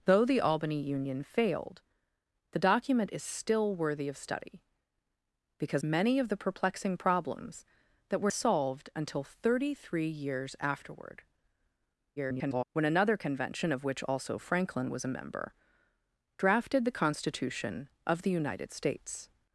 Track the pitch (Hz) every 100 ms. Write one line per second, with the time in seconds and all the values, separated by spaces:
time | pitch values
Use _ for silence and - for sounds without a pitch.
0 | - 196 247 262 147 156 156 151 139 139
1 | 135 131 - - 226 156 - - _ _
2 | _ _ _ _ _ 175 185 226 - 247
3 | 202 156 - - - 220 208 185 156 147
4 | 139 135 - - - 180 _ _ _ _
5 | _ _ _ _ _ _ 151 147 151 160
6 | 220 262 240 202 196 - 185 - 196 180
7 | 185 180 151 - - - - _ _ _
8 | _ 190 202 - 240 170 135 135 - -
9 | 151 147 139 - 226 247 285 277 - 170
10 | 160 151 139 131 135 - 143 - - -
11 | - - _ _ _ _ _ _ _ _
12 | _ - 135 131 139 127 123 160 151 165
13 | 208 214 147 135 131 - 175 131 139 131
14 | - 135 - 107 - 180 185 127 131 127
15 | 127 127 69 - 50 _ _ _ _ _
16 | _ _ _ - 190 220 - 269 240 -
17 | 156 151 - - 123 - 110 85 143 _
18 | - 170 190 175 143 95 - - 151 -
19 | - - - _ _